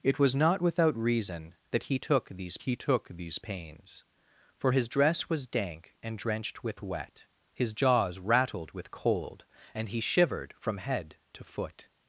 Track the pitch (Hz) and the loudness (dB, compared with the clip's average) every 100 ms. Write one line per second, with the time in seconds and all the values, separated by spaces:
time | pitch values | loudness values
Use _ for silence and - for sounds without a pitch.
0 | 139 135 139 135 160 185 175 170 160 113 | 2 4 2 4 4 4 2 4 2 2
1 | 113 120 95 85 80 - _ 120 - 131 | 0 0 0 -6 -10 -18 _ -4 -2 -4
2 | - 139 - 92 90 - - 120 - 123 | 2 0 0 -10 -6 -4 -4 -2 0 0
3 | - 87 85 - - 95 80 78 - - | -2 -10 -8 -8 -8 -8 -10 -16 -18 -20
4 | _ _ _ _ _ _ 131 131 117 139 | _ _ _ _ _ _ 2 2 2 4
5 | 143 170 - 160 127 120 95 80 - _ | 4 4 -2 -4 -2 -2 -2 -8 -18 _
6 | 113 113 113 110 107 - 113 - 98 85 | -8 -4 -2 -2 -4 -6 -8 -6 -6 -6
7 | - - - _ _ - 120 107 131 123 | -6 -14 -20 _ _ -2 -2 2 4 4
8 | 95 90 92 120 131 95 80 92 - - | 2 -4 2 2 2 -4 -8 -10 -10 -2
9 | 120 98 76 - - _ - 113 110 113 | 2 2 -2 -12 -20 _ -12 -8 -4 -4
10 | - - 165 87 69 - - 101 123 120 | 0 4 4 2 -8 -6 -4 -4 -2 -4
11 | 78 - _ - - - 90 - - _ | -4 -16 _ -20 -12 -6 -8 -8 -20 _